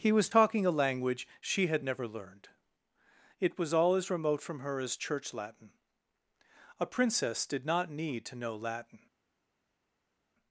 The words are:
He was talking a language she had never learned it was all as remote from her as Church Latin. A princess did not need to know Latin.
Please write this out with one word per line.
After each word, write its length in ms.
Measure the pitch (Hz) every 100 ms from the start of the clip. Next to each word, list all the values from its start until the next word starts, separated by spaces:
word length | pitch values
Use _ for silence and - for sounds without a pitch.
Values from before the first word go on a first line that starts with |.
He 100 | 220
was 180 | 214 -
talking 380 | 226 220 220
a 60 | 185
language 560 | 151 135 127 127 127 - -
she 260 | - - 180
had 160 | 156
never 240 | 131 127 117
learned 400 | 107 95 98 - _ _ _ _ _ _ _ _ _
it 180 | 180 -
was 140 | 160
all 220 | 160 175
as 140 | 185 175
remote 320 | 175 156 147
from 200 | - 151
her 180 | 139 135
as 160 | 127
Church 380 | - - 143 -
Latin. 380 | 120 104 - 110 _ _ _ _ _ _ _ _ - - -
A 80 | 175
princess 580 | - 247 - 123 113
did 200 | - 139
not 260 | 135 170 175
need 340 | 151 160 120 -
to 100 | 123
know 180 | 117
Latin. 460 | 110 113 117 - 107 _ _ _ _ _ _ _ _ _ _ _ _ _ _ _